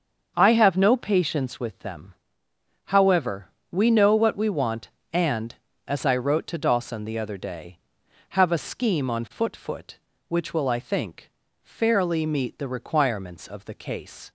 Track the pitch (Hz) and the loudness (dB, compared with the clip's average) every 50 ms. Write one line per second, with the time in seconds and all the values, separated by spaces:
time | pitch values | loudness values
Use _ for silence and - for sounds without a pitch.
0 | _ _ _ _ _ _ _ 170 185 214 233 226 226 196 160 180 196 202 254 247 | _ _ _ _ _ _ _ 4 4 4 6 6 6 6 6 6 4 4 4 2
1 | - - 208 185 165 - - 151 135 123 - - 123 113 - _ - 104 87 78 | 0 0 0 2 2 0 -2 -2 -2 -2 -4 -6 -6 -8 -8 _ -10 -10 -10 -10
2 | 80 98 - _ _ _ _ _ _ _ _ _ _ _ _ _ _ - 196 196 | -14 -18 -20 _ _ _ _ _ _ _ _ _ _ _ _ _ _ 0 2 4
3 | 196 190 185 170 123 120 101 95 95 _ _ _ _ _ - 180 220 240 226 220 | 4 4 2 2 0 -2 -6 -6 -10 _ _ _ _ _ -2 0 2 4 4 6
4 | 202 208 214 214 220 226 - - 220 214 185 151 131 113 113 113 - - _ _ | 6 4 4 4 2 0 0 0 -2 -2 0 0 -2 -2 -2 -4 -8 -16 _ _
5 | _ _ - 180 175 151 123 110 110 117 - _ _ _ _ _ _ - 135 139 | _ _ -2 0 0 0 0 -2 -4 -8 -10 _ _ _ _ _ _ -6 -6 -2
6 | - 143 127 127 120 139 147 165 - - - 156 151 151 123 120 - - 120 107 | 0 0 0 2 0 0 0 0 -2 -6 -8 -2 0 0 0 0 -2 -6 -8 -8
7 | 107 110 110 113 110 101 104 92 - 98 87 82 80 87 87 _ _ _ _ _ | -6 -4 -4 -4 -4 -4 -6 -8 -8 -8 -8 -10 -12 -14 -18 _ _ _ _ _
8 | _ _ _ _ _ _ - 190 185 160 170 156 - - - - 254 226 185 151 | _ _ _ _ _ _ 2 2 2 2 2 -4 -4 -8 -8 -2 0 0 0 0
9 | 135 127 117 117 117 - - - 233 214 - - - - - 76 - - - _ | 0 -2 -2 -4 -4 -6 -4 -4 -4 -4 -4 -8 -10 -8 -8 -8 -12 -18 -20 _
10 | _ _ _ _ _ _ 170 170 160 - - 160 143 131 120 120 - - 202 170 | _ _ _ _ _ _ -4 -4 -4 -2 -4 -2 0 0 -2 -2 -2 -4 -4 -2
11 | 113 90 - - - _ _ _ _ _ _ _ _ _ - - 226 226 233 202 | -2 -6 -10 -16 -20 _ _ _ _ _ _ _ _ _ -6 -2 0 2 2 2
12 | 185 170 170 160 156 156 151 143 127 120 - - 143 123 127 120 _ - - 156 | 2 0 0 0 0 0 0 0 -2 -2 -4 -6 -6 -6 -6 -8 _ -2 2 2
13 | 143 131 113 101 95 90 90 85 - - 101 101 - - 104 _ - - 117 92 | 2 2 0 -2 -6 -10 -12 -14 -12 -12 -12 -12 -10 -12 -14 _ -8 -6 -6 -6
14 | 78 - - - - - | -8 -12 -18 -20 -20 -20